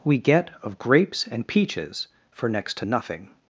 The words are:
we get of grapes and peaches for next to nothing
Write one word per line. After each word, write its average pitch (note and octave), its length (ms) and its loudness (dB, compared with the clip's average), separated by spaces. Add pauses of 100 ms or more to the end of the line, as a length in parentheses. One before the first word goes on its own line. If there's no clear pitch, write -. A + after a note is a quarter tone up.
we D3 140 2
get D3 320 4 (140)
of G#2 160 -8
grapes C#3+ 500 2
and A#2 160 -6
peaches - 600 -2 (240)
for - 180 -4
next G#2+ 280 -4
to G#2+ 100 -6
nothing G2+ 460 -4 (220)